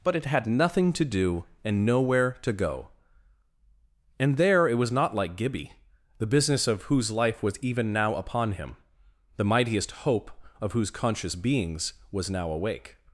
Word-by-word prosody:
But 180 -1 +2
it 160 - -2
had 140 -5 0
nothing 170 - +3
to 165 0 +1
do, 95 - -1 0.2
and 105 -1 +1
nowhere 125 +1 +3
to 125 - -1
go, 100 -2 -4 1.3
and 135 +1 +3
there 175 0 +6
it - - +1
was 120 0 +1
not 130 -4 +1
like 90 -3 -3
Gibbie, 130 +4 -4 0.5
the 110 - -3
business 140 +1 +3
of 105 -5 0
whose 130 -6 +1
life 115 +1 0
was 100 -2 -2
even 120 -4 -1
now 110 0 +2
upon 115 +3 -2
him, 75 -10 -10 0.6
the 105 - 0
mightiest 115 -2 +2
hope - - -2 0.3
of - - -5
whose 110 -5 0
conscious 105 -7 -3
beings 85 - -1 0.2
was 95 -1 -4
now 90 -4 -3
awake. 80 +1 -5
115 Hz, 170 wpm, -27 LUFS, 100-130 Hz, 1.3 s, there